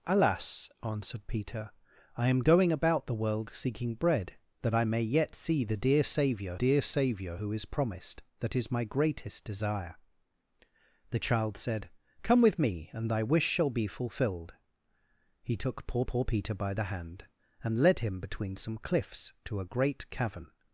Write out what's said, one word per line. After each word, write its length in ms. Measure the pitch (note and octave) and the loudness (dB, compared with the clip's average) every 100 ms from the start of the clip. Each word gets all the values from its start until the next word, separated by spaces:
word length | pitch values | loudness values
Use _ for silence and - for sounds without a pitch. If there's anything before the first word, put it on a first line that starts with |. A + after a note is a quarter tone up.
"Alas!" 640 | - G3+ C3 F2+ - - - _ | 2 4 4 4 2 0 -2 _
answered 440 | A2+ G#2+ - G#2+ - | -6 0 0 -2 -4
Peter, 440 | A2 G2+ A2 G#2+ - _ - _ - | -4 -4 -10 -10 -16 _ -20 _ 0
"I 100 | B2 | 2
am 140 | B2+ | 4
going 300 | A#2+ E3+ F3+ | 6 6 6
about 340 | D#3 E3 D#3+ | 2 2 0
the 140 | - A2+ | -2 -2
world 320 | G#2+ G#2+ A2 | 0 -2 -2
seeking 440 | - B2+ G#2+ A#2+ | 0 0 0 -6
bread, 420 | A2+ E3+ C3+ F2+ - _ _ | 0 0 0 -2 -12 _ _
that 100 | A#2+ | 0
I 100 | A2+ | 2
may 200 | A#2 A2+ | 2 0
yet 320 | A2+ C#3+ D#3 | 2 0 2
see 280 | - - D#3+ | 2 4 2
the 140 | A2 G#2+ | 0 0
dear 260 | C3 C#3+ | 2 4
Saviour 540 | C#3 - C#3 G#2 G2 | 4 4 2 -2 -6
dear 260 | F2 B2 C#3+ | 0 2 2
Saviour 560 | - D3 C3+ G2 F2+ E2+ | 2 0 0 -2 -6 -6
who 160 | G#2 | -4
is 120 | G#2+ | -2
promised, 580 | - - B2+ F2+ - - _ _ | -2 -2 -4 -4 -8 -10 _ _
that 160 | A#2 | -4
is 160 | B2+ A2+ | -2 -2
my 140 | A#2+ | -2
greatest 600 | A2+ C3 D#3 C#3+ - - | -2 0 0 -2 -6 -8
desire." 500 | - G2 G#2 G#2 E2+ - _ _ _ _ _ _ _ _ _ _ _ | -4 -2 0 -2 -6 -14 _ _ _ _ _ _ _ _ _ _ _
The 80 | A#2+ | -4
child 380 | - A#2 A2 G#2 | 0 0 2 2
said, 340 | - A2 - - _ - | 2 -2 -8 -18 _ -12
"Come 180 | - A#3+ | 2 6
with 180 | A#3 - | 6 4
me, 300 | C3 E2+ D2+ | 0 0 -8
and 180 | A#2 A2+ | -6 -2
thy 120 | A2 | -2
wish 220 | A2 D#3+ | 2 2
shall 240 | - - D3 | 2 0 0
be 180 | A#2 G#2 | 0 -4
fulfilled." 640 | - B2 - A#2+ F2+ E2 - _ _ _ _ _ _ _ _ | -4 -6 0 -2 -2 -10 -18 _ _ _ _ _ _ _ _
He 140 | - A2+ | -4 -2
took 300 | C3 - - | -2 -4 -4
poor 180 | A#2+ A#2+ | -2 0
poor 180 | B2 | 0
Peter 300 | B2+ A2+ - | 0 0 -2
by 200 | G2 G2 | -4 -2
the 120 | G2+ F#2+ | -2 -4
hand, 400 | F#2+ E2+ F2 - _ _ _ | -6 -8 -12 -18 _ _ _
and 160 | A2+ A2+ | -4 4
led 200 | E3 F#3 | 4 4
him 200 | A2+ F#2 | -2 -4
between 360 | F#2 - G2 F#2+ | -8 -6 -4 -2
some 220 | - A2 | -2 -4
cliffs 540 | - E3+ - - - _ - | -2 -4 -2 -4 -6 _ -8
to 140 | G#2 | -8
a 60 | F#2 | -4
great 440 | B2 C#3 - - | 0 -2 -2 -10
cavern. 420 | - B2 - - _ _ | -4 -4 -4 -16 _ _